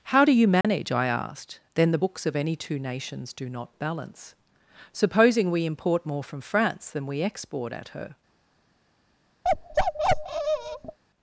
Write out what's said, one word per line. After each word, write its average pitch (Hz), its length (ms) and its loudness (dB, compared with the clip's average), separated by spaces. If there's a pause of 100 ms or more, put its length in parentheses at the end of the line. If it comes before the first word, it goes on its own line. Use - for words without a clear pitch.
"How 269 200 6
do 294 80 6
you 233 160 6
manage," 180 440 2
I 127 160 2
asked, - 540 -6 (140)
"then 165 160 4
the 160 80 2
books 185 300 -2
of 147 100 -2
any 156 200 -2
two 151 220 -6
nations 131 540 -8
do 127 160 -10
not 127 300 -12
balance? - 560 -10 (580)
Supposing 214 580 4
we 170 140 0
import 170 400 -2
more 143 200 -4
from 143 160 -12
France - 500 -2
than 139 160 -6
we 139 160 -4
export 131 500 -6
at - 160 -12
her." - 280 -12 (3000)